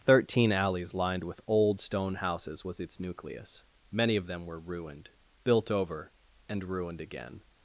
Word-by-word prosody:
Thirteen 125 -3 +7
alleys 95 -3 +1
lined 90 -1 0
with 85 +1 -9
old 105 -2 +5
stone 95 -1 -2
houses 90 -3 -4
was - - -6
its - - -8
nucleus; 90 -1 -10 0.3
many 115 -1 +4
of 90 -3 -4
them 85 -2 -7
were 80 -1 -10
ruined, 80 -3 -10 0.4
built 115 -2 +4
over, 90 -7 -2 0.4
and 100 -3 -4
ruined 90 -3 -5
again. 60 -6 -11
95 Hz, 155 wpm, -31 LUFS, 85-105 Hz, 0.4 s, Thirteen